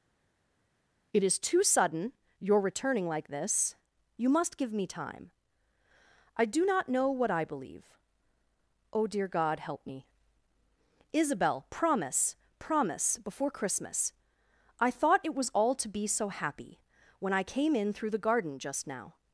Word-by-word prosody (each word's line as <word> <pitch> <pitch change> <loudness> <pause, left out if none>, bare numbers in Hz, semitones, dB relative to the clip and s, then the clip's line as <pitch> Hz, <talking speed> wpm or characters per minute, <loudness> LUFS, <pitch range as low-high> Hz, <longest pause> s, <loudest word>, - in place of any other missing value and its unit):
It 205 -2 +4
is 190 0 +5
too 360 +3 +3
sudden, 185 - +4 0.3
your 205 +1 +4
returning 200 0 -1
like 155 -2 -4
this. 145 +8 +1 0.4
You 245 +3 0
must 335 +3 +2
give 265 -6 -3
me 200 -4 -3
time. - - -11 1.1
I 230 - +4
do 315 +11 +1
not 375 -7 +1
know 260 +1 +2
what 250 -4 0
I 165 -3 +1
believe. 145 -4 -12 1.1
Oh, 220 0 +1
dear 200 -2 -3
God, 160 -3 -1
help 145 -3 -10
me." 135 0 -13 1.1
"Isabel, 300 -3 +1
promise! 330 -2 +2 0.2
promise! 300 -6 +1
Before 235 +6 -4
Christmas! - - -1 0.7
I 240 +1 +4
thought 310 +10 +4
it 310 -4 -4
was 265 -2 0
all 235 +3 +3
to 230 -4 -3
be 210 +1 -5
so 210 0 +1
happy, 150 -6 -7 0.4
when 195 0 -2
I 190 - +3
came 285 +10 0
in 210 -3 0
through 215 +1 -6
the 220 0 -3
garden 190 - +1
just 140 -1 -5
now. - - -12
220 Hz, 150 wpm, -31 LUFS, 185-270 Hz, 1.1 s, is